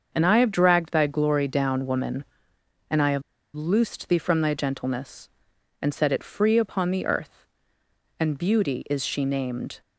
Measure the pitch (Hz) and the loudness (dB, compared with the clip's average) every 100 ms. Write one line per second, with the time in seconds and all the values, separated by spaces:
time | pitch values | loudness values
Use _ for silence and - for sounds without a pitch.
0 | _ 160 170 226 247 190 180 175 165 156 | _ 0 2 4 2 4 4 4 2 0
1 | 147 143 151 147 143 139 135 131 135 131 | 0 0 0 2 0 0 0 -2 -2 -2
2 | 123 127 - _ _ _ _ _ _ 156 | -2 -6 -10 _ _ _ _ _ _ 0
3 | 147 143 - _ _ 151 156 208 226 - | 2 0 -6 _ _ -8 0 0 0 -4
4 | - 175 - 160 156 147 139 135 131 127 | -2 0 2 2 2 0 -2 -2 -4 -6
5 | 139 - - _ _ _ _ _ 147 - | -8 -18 -20 _ _ _ _ _ -4 0
6 | 147 143 - - 214 226 214 - 180 185 | 0 0 -4 0 2 2 0 -2 -2 -2
7 | - - 160 _ _ _ _ _ _ _ | -2 -2 -4 _ _ _ _ _ _ _
8 | _ _ 160 139 175 220 165 127 - 143 | _ _ -2 -2 0 2 2 -2 -4 -4
9 | - - 135 139 127 120 - - _ | -4 -2 -2 -2 -4 -6 -8 -10 _